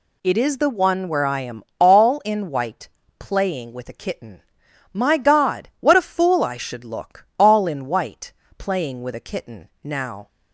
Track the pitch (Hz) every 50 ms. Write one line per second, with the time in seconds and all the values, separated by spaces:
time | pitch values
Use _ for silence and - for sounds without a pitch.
0 | _ _ _ _ - 185 180 214 254 302 277 247 302 285 233 202 185 190 185 190
1 | 190 175 160 143 143 139 139 135 131 123 113 110 - _ _ _ 175 180 190 208
2 | 220 240 285 294 - 214 214 214 202 170 139 123 120 117 - _ - - _ _
3 | _ _ _ _ - - 196 196 196 190 160 127 117 117 113 123 120 - - -
4 | - 190 170 _ 120 110 95 82 _ _ _ _ _ _ _ _ _ _ _ 190
5 | 240 277 320 294 226 277 294 302 285 254 131 104 - - _ _ - 277 349 370
6 | - - - - 339 349 370 339 208 123 123 120 - - - 117 123 113 113 104
7 | - _ _ - _ _ _ - 202 214 220 214 196 175 147 139 135 131 165 185
8 | 151 110 - _ - - _ _ _ _ _ _ - 196 190 190 170 139 127 123
9 | 123 127 117 117 _ - - 196 _ - 117 95 78 _ _ _ _ 147 147 139
10 | 131 123 104 101 101 _ _ _ _ _